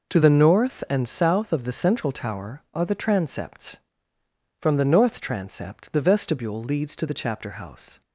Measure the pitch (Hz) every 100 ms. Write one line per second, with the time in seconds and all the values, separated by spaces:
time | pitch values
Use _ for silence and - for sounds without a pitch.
0 | _ 170 151 147 151 190 254 - - 135
1 | 123 - 165 190 220 147 123 - 180 233
2 | 143 - 113 98 101 139 _ 160 170 202
3 | - 202 160 - 87 - - - _ _
4 | _ _ _ _ _ _ 160 143 139 170
5 | 240 - - 110 95 - 90 - - 151
6 | 139 208 - 131 113 107 120 147 147 -
7 | 143 143 123 107 101 104 85 65 - -
8 | _